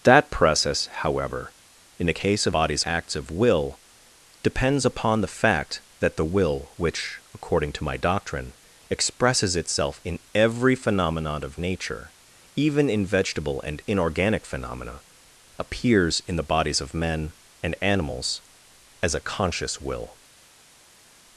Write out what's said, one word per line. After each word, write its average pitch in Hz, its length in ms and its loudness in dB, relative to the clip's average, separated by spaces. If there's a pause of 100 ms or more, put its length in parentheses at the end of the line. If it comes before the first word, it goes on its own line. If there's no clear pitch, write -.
That 135 280 8
process, 73 600 2
however, 67 600 -4 (480)
in 90 80 2
the 82 60 2
case 101 360 2
of 95 60 2
bodies 78 320 0
acts 82 320 -4
of 71 160 -8
will, 82 480 2 (640)
depends 135 420 2
upon 110 360 0
the 90 120 -4
fact 90 480 0 (160)
that - 180 0
the 85 80 0
will, 78 520 0
which, - 440 -4 (140)
according 78 380 -2
to - 120 -6
my 67 120 -2
doctrine, 71 560 -2 (380)
expresses 123 680 0
itself 78 480 -2
in 85 160 -6 (120)
every 117 440 4
phenomenon 80 680 0
of 73 160 -10
nature, 85 540 -6 (420)
even 143 340 2
in 104 160 2
vegetable 87 580 -2
and 73 260 -8
inorganic 92 580 0
phenomena, 62 540 -10 (580)
appears 98 680 2
in 90 80 -2
the 76 120 -2
bodies 78 320 2
of 71 140 -8
men 80 380 -2 (280)
and 85 220 -2
animals 85 600 -2 (600)
as 82 140 0
a 71 40 -2
conscious - 600 -4
will. 62 360 -8 (1200)